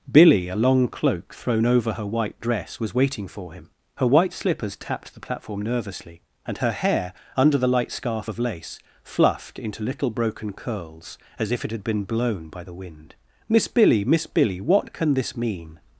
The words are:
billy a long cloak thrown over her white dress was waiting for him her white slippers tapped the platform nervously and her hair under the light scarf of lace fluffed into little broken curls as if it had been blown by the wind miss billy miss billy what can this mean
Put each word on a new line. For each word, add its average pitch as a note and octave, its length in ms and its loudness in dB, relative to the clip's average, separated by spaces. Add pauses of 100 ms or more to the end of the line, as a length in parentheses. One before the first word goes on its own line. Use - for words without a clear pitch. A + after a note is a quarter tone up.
(100)
billy A#2+ 380 8
a F#2 60 -4
long B2+ 320 4
cloak A2 460 -2
thrown A2+ 320 0
over A#2+ 280 2
her G#2 140 -6
white G#2+ 340 -4
dress A#2 400 -4
was G#2+ 160 -4
waiting B2+ 320 0
for F2 260 -10
him E2 160 -14 (260)
her C3 120 0
white E3 260 4
slippers C#3+ 440 -4
tapped - 360 -8
the - 60 -20
platform - 420 -8
nervously G#2 600 -6 (240)
and G#2+ 140 -6
her A#2+ 120 0
hair A2 420 -2 (220)
under C#3+ 220 4
the B2+ 100 2
light B2 240 0
scarf A2+ 400 -4
of G2+ 100 -6
lace A2 400 -6 (240)
fluffed - 560 0
into A2 260 -6
little C3 260 -2
broken G#2+ 420 -4
curls E2 640 -10 (220)
as G#2+ 140 -2
if A#2+ 120 -4
it G2+ 60 -6
had G#2+ 140 -6
been G#2 200 -2
blown A2 460 -2
by F2 120 -10
the F2 120 -12
wind E2 400 -14 (340)
miss A3 200 2
billy C#3+ 360 4
miss C#3+ 220 2
billy G2+ 340 0
what D3 320 0
can D#3 220 0
this C3 200 -2
mean F2+ 460 -6 (200)